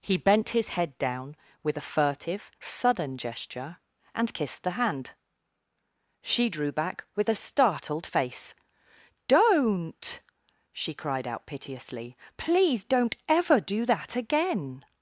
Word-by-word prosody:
He 190 -2 +1
bent 205 +4 +4
his 230 -2 +1
head 170 -7 -2
down 130 +3 -4 0.3
with 150 -1 -2
a 150 - -7
furtive, 155 +6 -1
sudden 185 - +1
gesture 125 +6 -7 0.4
and 230 0 0
kissed 150 -5 -4
the 180 +3 -3
hand. 210 - -1 1.1
She 240 0 +3
drew 150 -7 -3
back 155 +5 -3
with 210 +2 0
a 225 - +4
startled 185 - +2
face. 125 -1 0 0.7
"Don't!" 230 - +3 0.5
she 160 - -4
cried 135 -3 -4
out 120 -1 -6
piteously. 130 -3 -9 0.2
"Please 335 - +3
don't 245 -3 +2
ever 315 -4 +5
do 205 +4 -2
that 240 -1 0
again! 245 - -1
175 Hz, 130 wpm, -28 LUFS, -, 1.1 s, ever